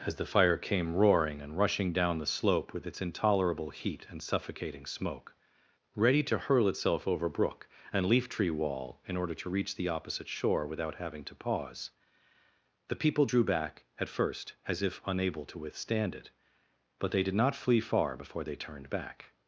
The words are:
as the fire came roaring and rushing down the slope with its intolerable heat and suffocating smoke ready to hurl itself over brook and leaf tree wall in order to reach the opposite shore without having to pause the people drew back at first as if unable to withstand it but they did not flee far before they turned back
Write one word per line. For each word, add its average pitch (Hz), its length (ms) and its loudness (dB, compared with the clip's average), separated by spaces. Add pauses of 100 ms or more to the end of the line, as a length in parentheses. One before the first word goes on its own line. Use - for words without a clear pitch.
as 87 120 -4
the 95 100 -2
fire 90 320 4
came 85 380 -2
roaring 85 460 4
and 73 160 -8
rushing 95 360 2
down 87 240 2
the 78 80 -4
slope 90 480 0
with 87 140 -6
its - 140 -8
intolerable 87 680 2
heat - 400 -6
and 82 120 -10
suffocating 76 680 -4
smoke - 480 -6 (600)
ready 127 280 4
to 110 160 0
hurl 123 280 4
itself 90 400 2
over 85 220 2
brook - 400 0 (240)
and 95 140 2
leaf 123 200 4
tree 95 220 0
wall 73 580 -2
in 90 80 -4
order 87 200 -2
to - 140 -8
reach 92 260 -2
the 87 140 -2
opposite - 380 -6
shore 87 380 0
without 78 300 -4
having 76 300 -6
to - 100 -14
pause 80 560 -4 (960)
the - 80 0
people 147 320 2
drew 120 180 4
back 80 400 -2 (160)
at 95 80 -2
first - 460 -4 (160)
as 92 120 -2
if 98 240 -2
unable 92 400 -2
to - 140 -12
withstand 98 560 -4
it - 160 -16 (680)
but 92 100 0
they 95 120 2
did 92 120 0
not 123 180 4
flee 120 280 2
far 80 340 0
before 71 300 -6
they 73 100 -6
turned 69 340 -12
back - 440 -8 (140)